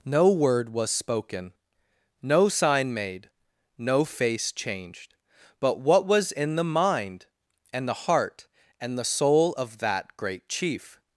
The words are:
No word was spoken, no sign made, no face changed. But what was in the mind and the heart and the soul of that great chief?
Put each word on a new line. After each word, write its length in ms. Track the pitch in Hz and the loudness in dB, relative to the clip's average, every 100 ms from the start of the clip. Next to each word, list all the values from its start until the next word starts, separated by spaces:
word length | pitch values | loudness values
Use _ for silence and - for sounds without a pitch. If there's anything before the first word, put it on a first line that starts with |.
No 260 | 135 143 185 | 0 4 6
word 400 | 185 139 123 117 | 6 4 2 0
was 200 | 113 110 | -4 -2
spoken, 640 | - - 117 - 95 90 _ _ _ _ _ _ _ | -4 -2 -4 -4 -10 -10 _ _ _ _ _ _ _
no 280 | 131 156 202 | 2 4 4
sign 440 | - 160 139 131 | 4 2 2 0
made, 360 | 113 101 92 - _ _ _ _ - | -2 -4 -8 -16 _ _ _ _ -8
no 260 | 120 135 | 0 0
face 480 | 151 - 120 113 - | 0 0 -2 0 -6
changed. 640 | - 123 95 90 - - _ _ _ - _ | -6 -6 -8 -10 -18 -20 _ _ _ -20 _
But 200 | 135 110 | -2 0
what 260 | 131 185 | 4 4
was 260 | 190 208 190 | 4 0 0
in 240 | 143 147 | -4 -4
the 80 | 160 | -2
mind 640 | 170 160 196 147 101 92 - _ _ _ _ | -2 0 0 0 -6 -12 -20 _ _ _ _
and 140 | 131 127 | -8 -6
the 60 | |
heart 540 | 110 - 160 98 - - _ _ _ | -6 0 0 0 -8 -20 _ _ _
and 180 | 123 123 | -8 -6
the 80 | |
soul 480 | 113 - 143 151 170 131 | -6 0 4 4 4 -2
of 220 | 123 110 | -8 -4
that 380 | 110 95 - - | -4 -4 -6 -8
great 320 | 101 92 _ | -8 -8 _
chief? 520 | - 180 113 - - _ | -6 -4 -6 -10 -20 _